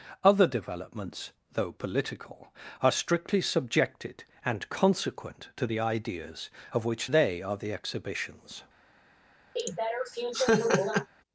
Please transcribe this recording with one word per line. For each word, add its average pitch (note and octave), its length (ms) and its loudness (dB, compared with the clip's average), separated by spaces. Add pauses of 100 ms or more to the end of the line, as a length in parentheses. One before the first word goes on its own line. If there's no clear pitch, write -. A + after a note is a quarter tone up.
(240)
Other G3 240 8
developments, F#2+ 840 -6 (200)
though F#2 200 -2
political, - 800 -6 (280)
are C3 100 6
strictly - 500 0
subjected - 840 0 (200)
and A2+ 260 -2
consequent - 840 0
to B2 120 -2
the A2 140 -2
ideas G#2+ 720 -4 (220)
of A2+ 120 0
which A2+ 240 -2
they A#2+ 360 4
are G2+ 160 -4
the G#2 140 -4
exhibitions. - 920 -8 (2750)